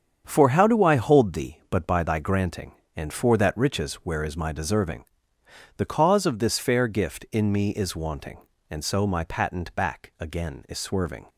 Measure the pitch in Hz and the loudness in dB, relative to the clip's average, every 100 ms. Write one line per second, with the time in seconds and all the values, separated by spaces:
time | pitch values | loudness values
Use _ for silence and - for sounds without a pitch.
0 | _ _ - - 139 151 214 233 180 143 | _ _ -4 4 4 6 4 6 4 4
1 | 107 147 107 78 64 - _ 92 - 87 | 6 6 6 -2 -8 -12 _ -2 0 0
2 | 82 80 76 95 90 - 67 _ _ - | 0 -2 0 0 -2 -6 -16 _ _ -10
3 | 156 - 123 110 101 - 139 - 73 - | -8 -2 2 4 4 2 -2 -2 -6 -6
4 | 87 78 76 80 78 78 78 107 87 65 | -6 -4 -4 -4 -6 -4 -2 0 -2 -6
5 | - _ _ _ _ - - - - - | -14 _ _ _ _ -20 -20 -8 -4 2
6 | 160 202 180 107 113 - - 123 123 104 | 4 4 2 0 -2 0 0 0 0 0
7 | 85 - - 113 107 101 101 104 92 - | -4 -6 -4 0 0 0 -2 -2 -4 -4
8 | 80 76 - - _ _ _ 78 - 98 | -6 -8 -12 -18 _ _ _ -8 -4 -2
9 | 104 87 82 - 101 90 85 - 92 - | 0 -2 -4 -4 -4 -4 -6 -4 -4 -6
10 | - _ 80 82 85 62 - 85 - 98 | -20 _ -8 -6 -6 -8 -12 -12 -4 -2
11 | 85 60 50 | -4 -6 -16